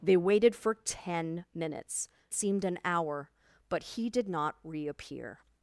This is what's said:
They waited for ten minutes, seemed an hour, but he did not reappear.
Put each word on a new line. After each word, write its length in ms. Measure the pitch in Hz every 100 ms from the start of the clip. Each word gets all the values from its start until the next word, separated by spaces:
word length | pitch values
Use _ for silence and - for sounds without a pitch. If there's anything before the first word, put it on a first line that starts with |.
They 160 | 170 185
waited 380 | 180 208 233
for 180 | 226 220
ten 720 | 220 - - - 170 165 170 180
minutes, 560 | 165 160 147 - - - _ _
seemed 300 | - 208 196
an 140 | 185 175
hour, 460 | 180 170 160 147 143 _ _ _ _
but 140 | 170
he 260 | - - 233
did 180 | 247 196
not 280 | 165 147 -
reappear. 760 | 160 156 147 143 - 135 117 101 _ _